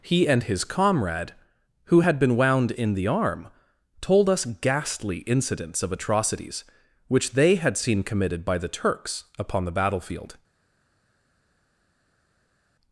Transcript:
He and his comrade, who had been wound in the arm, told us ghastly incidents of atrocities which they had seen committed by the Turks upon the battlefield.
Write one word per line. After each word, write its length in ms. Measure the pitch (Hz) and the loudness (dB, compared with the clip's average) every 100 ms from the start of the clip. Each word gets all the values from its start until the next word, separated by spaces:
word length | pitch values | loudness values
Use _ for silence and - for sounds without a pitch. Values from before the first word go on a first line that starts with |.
He 260 | - 175 156 | 0 2 4
and 160 | 123 | 2
his 200 | - 92 | 0 -4
comrade, 680 | - - 202 175 92 82 85 - _ _ _ _ - | -4 0 2 2 -2 -4 -8 -14 _ _ _ _ 4
who 160 | 170 | 4
had 200 | 175 143 | 4 2
been 160 | 131 120 | 2 2
wound 360 | 131 131 117 | 2 2 0
in 220 | 117 113 | 0 -2
the 140 | 98 92 | 0 0
arm, 420 | 185 156 85 - _ _ _ _ - | 0 -2 -4 -12 _ _ _ _ -14
told 260 | - 190 196 | 2 4 4
us 160 | 185 120 | 0 -2
ghastly 720 | 110 127 139 143 - 104 87 | -2 -2 -2 -4 -6 -6 -6
incidents 640 | - 127 - 98 82 - | 0 0 0 -6 -6 -6
of 100 | 92 | -6
atrocities 720 | 87 - 107 110 90 - - - _ _ _ _ | -6 0 0 0 -6 -8 -14 -16 _ _ _ _
which 240 | 127 - | 0 2
they 240 | 131 160 196 | 4 4 4
had 220 | 160 101 | 2 0
seen 260 | - 101 | 0 0
committed 400 | 92 101 92 85 | 0 0 0 -2
by 140 | 85 90 | -2 -2
the 100 | 87 | -4
Turks 580 | - 220 - - - - - | -2 -2 -2 -8 -12 -14 -12
upon 260 | 104 98 | -6 -4
the 80 | 90 | -2
battlefield. 680 | 90 98 95 - - 69 - _ _ _ _ _ _ _ _ _ _ _ _ _ _ _ _ _ _ _ _ _ _ _ _ _ | 0 0 -2 -6 -10 -10 -20 _ _ _ _ _ _ _ _ _ _ _ _ _ _ _ _ _ _ _ _ _ _ _ _ _